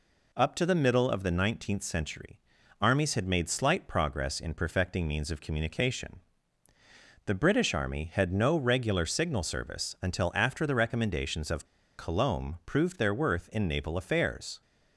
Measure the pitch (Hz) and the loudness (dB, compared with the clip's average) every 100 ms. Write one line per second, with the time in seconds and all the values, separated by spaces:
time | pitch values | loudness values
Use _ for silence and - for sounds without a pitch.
0 | _ _ _ - 131 - 175 180 135 123 | _ _ _ 0 0 2 2 4 4 4
1 | 127 110 95 87 101 - - 101 - 85 | 4 2 2 2 2 0 -4 -4 -2 -4
2 | 80 - - - _ _ _ _ 107 135 | -4 -8 -16 -20 _ _ _ _ 2 4
3 | 151 - 92 90 82 - 135 190 - 98 | 2 0 2 2 2 2 2 2 0 0
4 | 76 71 69 - 80 78 82 98 90 95 | 0 0 -4 -4 -6 -4 -2 0 0 0
5 | 80 76 76 78 - 78 78 - 123 - | 0 -2 -2 -6 -4 -2 -2 0 -2 -2
6 | - - _ _ _ _ _ _ _ - | -10 -14 _ _ _ _ _ _ _ -20
7 | - - - 95 160 240 - 78 65 71 | -20 -12 -4 2 4 4 2 -2 -2 -4
8 | 80 - 92 95 120 165 120 127 110 95 | -2 0 2 2 2 2 2 2 2 0
9 | 82 - 170 117 82 64 58 - - - | 0 0 0 -2 -2 -6 -6 -8 -10 -4
10 | 92 - 87 98 120 - 156 127 113 123 | -4 0 0 2 0 0 0 2 0 0
11 | 110 78 67 85 73 80 - _ _ - | 0 -2 -2 -4 -4 -4 -6 _ _ -12
12 | - 85 135 76 67 85 - 139 175 - | -4 0 0 -2 -4 -8 -2 0 0 0
13 | 104 107 151 85 - 110 95 73 78 85 | 0 0 0 0 -2 -2 0 0 -2 -6
14 | - 160 107 - - - _ _ _ | -2 0 0 -4 -12 -14 _ _ _